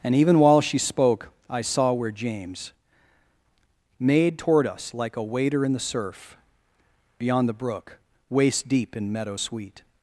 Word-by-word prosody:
And 125 0 +1
even 160 +4 +6
while 150 0 +8
she 150 -1 -1
spoke, 125 -5 +1 0.2
I 125 -1 -4
saw 130 +2 +1
where 120 -2 -4
James 100 -5 -9 1.3
Made 155 +5 +3
toward 155 -4 +3
us, 120 - -8
like 115 -2 -6
a 120 - -5
wader 135 +6 -1
in 135 0 0
the 130 - -3
surf, - - -7 0.8
Beyond 125 +1 +1
the 115 - -3
brook, 120 +3 -9 0.3
waist 135 0 +2
deep 125 -4 -1
in 105 -1 -5
meadow 110 -2 -6
sweet. 100 -1 -8
125 Hz, 155 wpm, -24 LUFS, 110-140 Hz, 1.3 s, while